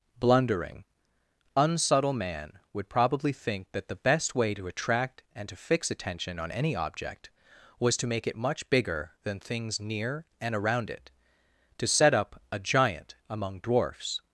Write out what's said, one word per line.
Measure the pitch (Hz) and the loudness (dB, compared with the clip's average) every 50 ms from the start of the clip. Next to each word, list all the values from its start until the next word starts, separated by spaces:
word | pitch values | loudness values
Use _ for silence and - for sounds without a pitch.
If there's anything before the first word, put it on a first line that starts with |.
| _ _ _ | _ _ _
Blundering, | - 120 120 123 131 131 117 107 90 78 - - - - _ _ _ _ _ _ _ _ _ _ _ _ _ _ | 0 4 6 6 6 6 2 0 -2 -2 -8 -12 -18 -20 _ _ _ _ _ _ _ _ _ _ _ _ _ _
unsubtle | 135 143 160 170 165 - - 151 135 139 143 135 | 2 2 2 2 0 2 4 4 4 4 0 -2
man | 120 92 90 82 76 76 - - - _ _ - | -2 -4 -4 -4 -6 -10 -12 -18 -20 _ _ -8
would | 101 98 _ | -8 -8 _
probably | - 123 120 131 147 135 - 147 | 2 2 2 2 2 0 -2 -4
think | 131 - - 120 107 95 92 _ | -4 -4 -6 -6 -6 -6 -8 _
that | - 98 - | -8 -8 -6
the | - 98 | -6 -12
best | - _ 127 147 160 - - - | 0 _ 2 2 2 0 -2 0
way | 131 113 107 104 | 2 2 2 0
to | 101 92 | -4 -6
attract | 90 - - - - 117 117 131 127 _ - _ _ _ | -8 -8 -6 -2 0 0 0 0 -4 _ -20 _ _ _
and | - 104 | -14 -12
to | 104 101 | -12 -14
fix | - - - 165 165 - - | -16 0 0 0 0 2 -4
attention | - - - 98 87 85 - 92 90 87 | -4 -4 -4 -8 -6 -6 -8 -8 -6 -8
on | 82 82 | -8 -6
any | - 110 143 160 131 | -4 -2 -2 0 0
object | 87 80 76 - - - - - _ - - _ _ _ _ - - - - _ _ | -2 -4 -4 -6 -8 -10 -10 -10 _ -20 -20 _ _ _ _ -20 -20 -20 -20 _ _
was | 120 120 117 | 2 2 2
to | - - | 2 -2
make | 120 117 113 - | -2 -2 -2 -2
it | 117 - | -4 -4
much | 110 113 135 156 - - _ | -2 -4 -4 -4 -4 0 _
bigger | 135 127 113 95 82 76 73 - _ _ _ | 2 2 4 2 -4 -4 -6 -8 _ _ _
than | 104 101 95 | -6 -6 -6
things | - - 123 117 117 110 107 110 | -8 -8 -8 -6 -4 -6 -6 -6
near | 104 107 110 104 107 123 143 156 165 _ _ _ | -4 -4 -4 -4 -4 -4 -6 -8 -12 _ _ _
and | 117 117 113 | -4 -2 -2
around | 104 98 110 117 123 110 - | 0 0 2 0 0 -2 -4
it, | - - _ - _ _ _ _ _ _ _ _ _ _ _ _ _ | -10 -12 _ -20 _ _ _ _ _ _ _ _ _ _ _ _ _
to | - 123 | -4 -2
set | 110 - - 156 151 139 | 0 4 6 6 6 6
up | 107 101 _ - - _ _ | 4 0 _ -10 -20 _ _
a | - 104 | -8 -6
giant | 95 - - 135 131 113 87 71 - - - _ _ _ | -2 2 4 4 4 2 0 -6 -14 -18 -20 _ _ _
among | 110 110 101 95 98 90 | -6 -6 -6 -6 -8 -8
dwarfs. | - 113 120 123 92 69 - - - - - - _ _ | -2 2 2 2 2 2 -4 -10 -10 -8 -8 -8 _ _